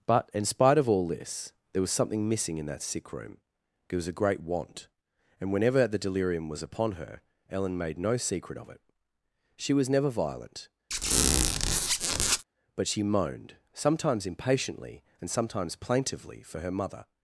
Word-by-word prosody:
But, - - +3
in 105 0 -2
spite 130 +7 +6
of 145 -6 +4
all 95 -5 +3
this, - - -6 0.2
there 95 - +1
was 95 - 0
something 110 0 +1
missing 110 -7 -1
in 75 - -6
that 75 -1 -8
sick - - -5
room - - -11 0.5
it - - -3
was 90 -1 -3
a 90 - -5
great 100 0 +1
want; 85 +1 -6 0.5
and 95 +1 -4
whenever 125 +6 +4
the 105 -1 -3
delirium 90 -4 -2
was 75 +1 -7
upon 110 +5 -2
her, 85 -4 -13 0.3
Ellen 95 -1 -3
made 85 -1 -5
no 110 +7 0
secret - - -3
of - - -16
it. - - -19 0.8
She 140 - 0
was 135 -2 +3
never 140 +1 +3
violent; 70 - -6 2.1
but - - -2
she 105 - +1
moaned, 95 -11 -1 0.2
sometimes 150 -8 +1
impatiently, 95 - -2 0.2
and 85 - -8
sometimes 105 -8 -2
plaintively, 130 +2 -3
for - - -11
her 90 0 -5
mother. 95 -1 -6
100 Hz, 165 wpm, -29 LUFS, 85-120 Hz, 2.1 s, spite